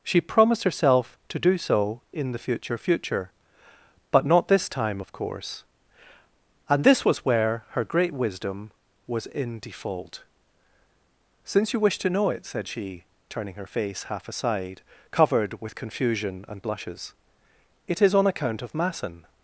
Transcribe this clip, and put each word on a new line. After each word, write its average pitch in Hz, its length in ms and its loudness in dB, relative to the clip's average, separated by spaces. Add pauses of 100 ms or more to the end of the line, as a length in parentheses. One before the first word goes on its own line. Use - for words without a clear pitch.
She - 180 2
promised 226 420 4
herself 131 540 4 (120)
to - 100 -6
do 180 180 4
so 107 440 0 (120)
in 135 180 -4
the 117 80 -6
future - 380 -4
future, 107 540 -2 (800)
but 135 140 6
not 165 220 4
this 196 200 4
time 107 320 -2
of - 120 -10
course, 98 520 -8 (1040)
and 143 140 2
this 269 200 6
was 165 220 2
where 113 460 2
her 120 120 -2
great 170 300 0
wisdom 101 580 -4 (360)
was 117 180 -4
in 120 340 -6
default. 92 640 -10 (1200)
Since 208 300 0
you 226 60 -2
wish 208 200 2
to 180 120 0
know 196 180 2
it," 95 180 -4
said 110 220 -6
she, 95 380 -8 (240)
turning 101 260 -8
her 101 100 -10
face 101 460 -6
half 98 180 -8
aside, 98 540 -4 (300)
covered 113 500 2
with 110 140 -10
confusion 107 760 -4
and 101 120 -12
blushes, 104 520 -8 (720)
it 175 140 -2
is 196 140 4
on 196 120 6
account 127 360 -2
of 120 120 -10
Masson." 101 500 -6 (180)